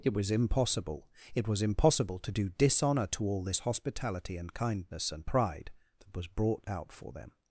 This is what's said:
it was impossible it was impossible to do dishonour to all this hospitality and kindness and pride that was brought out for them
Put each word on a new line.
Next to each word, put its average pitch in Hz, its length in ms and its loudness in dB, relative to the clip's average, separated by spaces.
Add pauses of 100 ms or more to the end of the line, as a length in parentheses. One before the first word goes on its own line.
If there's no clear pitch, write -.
it 123 100 2
was 104 180 0
impossible 110 760 0 (260)
it 113 120 0
was 104 140 0
impossible 107 580 4
to - 120 -6
do 98 200 0
dishonour 139 580 4
to - 180 -2
all 98 180 0
this 95 160 -2
hospitality 110 800 -4
and 85 160 -8
kindness 104 580 -4
and 78 160 -8
pride 104 460 0 (280)
that - 160 -20
was 87 120 -4
brought 110 420 0
out 90 220 -6
for - 220 -14
them - 200 -14 (180)